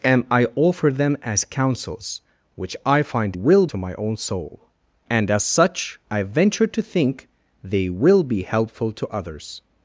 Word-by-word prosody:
And 130 -2 +4
I 120 0 +4
offer 165 +1 +3
them 145 +1 0
as 105 -4 0
counsels 130 -3 -4 0.3
which 95 0 -8
I 140 +2 +4
find 110 -9 -3
will 170 - +5
to 150 - -6
my 90 -1 -6
own 110 +1 -4
soul, 105 -4 -8 0.4
and 110 -3 +1
as 105 -1 +2
such - - +1
I 105 -1 -1
venture 190 - +2
to 220 0 -3
think 145 -10 -2 0.3
they 95 -1 -2
will 175 - +5
be 110 - -3
helpful 110 +2 -3
to - - -7
others. 85 -9 -10
115 Hz, 165 wpm, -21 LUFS, 100-145 Hz, 0.4 s, will